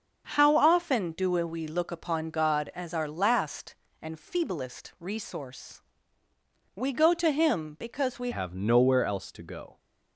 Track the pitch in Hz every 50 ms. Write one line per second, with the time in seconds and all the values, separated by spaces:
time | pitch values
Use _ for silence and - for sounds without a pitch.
0 | _ _ _ _ _ - - - 294 294 302 262 262 320 349 349 - - 277 226
1 | 185 170 160 - 190 185 180 170 170 165 165 165 160 151 156 175 175 - 180 -
2 | - - 165 160 160 160 151 160 156 156 151 147 147 139 - 175 175 160 180 165
3 | 156 147 151 165 190 220 247 220 160 - - - - - - _ _ _ _ _
4 | - 160 160 - - - - 349 339 226 180 151 127 123 - - - - _ _
5 | 170 185 214 220 - - - 160 139 127 - - - - - - _ _ _ _
6 | _ _ _ _ _ _ _ _ _ _ _ _ _ _ _ - 254 277 247 240
7 | 311 330 349 339 - 320 269 285 330 311 226 165 156 151 151 _ - 233 - -
8 | 277 254 254 - 247 247 226 - 92 85 87 92 98 110 120 120 127 131 131 127
9 | 110 92 104 95 - - - - 87 82 87 80 - - - _ _ _ _ _
10 | _ _ _